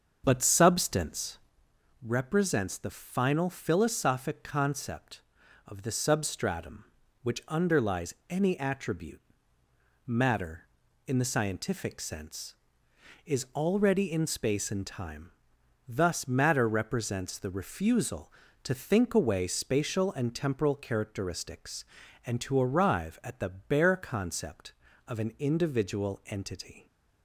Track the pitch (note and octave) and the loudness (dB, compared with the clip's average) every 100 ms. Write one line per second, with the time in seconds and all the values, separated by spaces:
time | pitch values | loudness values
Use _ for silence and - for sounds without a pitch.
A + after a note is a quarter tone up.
0 | _ _ - B2+ - - F3 F3 - F#2+ | _ _ 2 4 4 8 8 6 0 -2
1 | D2+ - - - _ _ _ _ _ _ | -2 -6 -10 -12 _ _ _ _ _ _
2 | A2+ B2 C3 G3+ F#3+ A2+ F#2+ - G2+ - | -4 -2 2 2 2 2 0 -4 -10 -10
3 | - - B2+ D3+ F3+ - - E3 A3+ - | -6 0 2 2 0 -4 0 2 2 2
4 | C#3 B2+ - D3 - D3 C#3+ C#3 - E2 | 0 0 -4 -8 -6 0 0 -2 -8 -10
5 | _ - _ _ _ - - G2+ G#2+ - | _ -20 _ _ _ -20 -16 -8 -6 -2
6 | - D#3 D3+ - G#2+ E2+ D#2+ G#2+ - _ | 2 2 0 -2 -2 -2 -8 -16 -20 _
7 | _ _ A#2+ A#2+ - D#3 F3+ D#3+ G#2+ F2+ | _ _ -4 -4 -2 0 4 4 4 0
8 | E2+ - - F3+ G3 F3+ C3+ C3 - F2+ | -4 -12 -6 0 2 2 -2 -4 -6 -6
9 | E2 - _ _ _ _ _ _ _ _ | -8 -16 _ _ _ _ _ _ _ _
10 | - A#2 C3 G#2+ E2+ D#2+ _ _ _ _ | -4 2 2 2 -2 -8 _ _ _ _
11 | - B2+ B2 C3 G2+ F#2 - F#3 G#2 - | -2 0 2 0 0 -2 -6 -4 -6 -8
12 | - D#2 D#2 - - _ _ _ _ _ | -10 -10 -12 -14 -14 _ _ _ _ _
13 | - - - C3+ - C#3 D#3+ G3+ G3+ F#3+ | -20 -20 -4 -4 -2 -2 0 4 4 4
14 | G3 D#3+ D#3+ - A2+ G#2 - G2+ F#2+ - | 2 0 0 0 0 0 -2 -4 -6 -8
15 | E2+ D2+ E2 _ _ _ _ _ - A#2 | -10 -10 -16 _ _ _ _ _ -8 2
16 | E3+ - - B2+ D3 C#3+ A#2 G#2+ A2 A#2+ | 2 2 0 2 4 4 4 2 0 -4
17 | A2 G2 F#2 - G2+ F#2+ - - G3+ A#3+ | -2 -4 -4 -8 -6 -6 -8 -2 2 2
18 | C#3 D#2 - - - _ - B2+ - G#3 | 0 -6 -12 -20 -20 _ -6 -6 2 4
19 | B3 A3+ C3+ F#2+ F2+ - - C3 D3+ F#3+ | 6 4 4 2 0 -4 0 0 0 0
20 | F#3+ C#3 A#2+ A#2 C#3 C3+ D3 C#3 - A2 | -2 -2 -4 -2 -4 0 0 0 -2 -2
21 | G#2+ - F#2 E2+ - D#2+ - - - - | -2 -4 -4 -4 -10 -14 -14 -14 -16 -20
22 | - - - A#2+ - C3+ B2+ D3 G3 G2 | -20 -14 -6 -4 0 2 2 4 2 2
23 | D#2+ - - - G2 F#2+ - C#3+ F3 F#3 | -2 -12 -14 -6 -8 -8 0 4 4 2
24 | - A2 F2+ - D#2 - - _ - _ | -4 -4 -4 -6 -10 -12 -20 _ -20 _
25 | - A2 A2 - C#3+ D#3+ E3+ A#2+ G2 G#2 | -8 -4 -4 -2 0 2 2 2 0 0
26 | G2+ G2 - G2+ F#2+ F#2+ - - _ _ | -2 -4 -6 -8 -6 -12 -14 -18 _ _
27 | _ _ | _ _